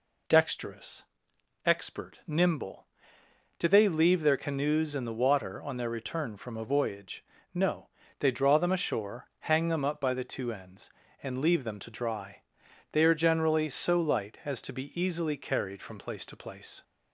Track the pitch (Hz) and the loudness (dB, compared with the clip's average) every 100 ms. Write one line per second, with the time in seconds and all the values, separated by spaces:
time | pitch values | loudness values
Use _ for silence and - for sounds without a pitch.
0 | _ _ _ 160 156 - 107 95 - - | _ _ _ 4 4 -6 -8 -10 -14 -14
1 | _ _ _ _ _ _ - 165 - - | _ _ _ _ _ _ 0 0 -2 -8
2 | 92 - - 151 180 151 98 - _ _ | -10 -14 -4 2 2 2 -6 -8 _ _
3 | _ _ _ _ _ _ 165 196 214 156 | _ _ _ _ _ _ 4 6 6 4
4 | 170 180 151 135 - 139 147 156 156 143 | 4 6 4 2 0 -2 0 0 0 -2
5 | 120 113 131 143 101 104 160 123 120 117 | -4 0 2 2 0 -6 -6 -4 -4 -4
6 | - 165 135 104 - 113 113 143 123 101 | -4 -4 -6 -8 -8 -8 0 0 0 -4
7 | 98 - _ _ _ 175 185 95 - _ | -12 -14 _ _ _ -2 0 -2 -12 _
8 | - _ 143 123 139 151 175 185 - 120 | -20 _ -2 2 4 4 2 0 -2 -2
9 | 101 117 - _ - 160 165 160 139 - | -4 -8 -14 _ 0 0 2 0 -2 0
10 | 131 127 123 - 123 104 92 95 - _ | 0 0 -4 -4 -4 -6 -12 -18 -18 _
11 | _ _ 135 127 156 170 117 104 - 110 | _ _ -6 0 2 2 0 -6 -10 -4
12 | 120 110 101 - _ _ _ - _ 151 | -4 -4 -8 -16 _ _ _ -20 _ 2
13 | 160 156 165 165 160 156 156 - - 175 | 4 4 2 2 2 2 0 0 2 2
14 | 160 120 101 - 151 135 - 131 143 170 | 2 0 -2 -10 -6 -4 -4 -6 -6 -2
15 | 185 165 160 143 - 131 98 98 - 107 | -2 0 -2 -4 -2 -2 -2 -6 -10 -10
16 | - 107 - - 110 98 101 - _ _ | -8 -8 -8 -10 -14 -12 -10 -12 _ _
17 | _ | _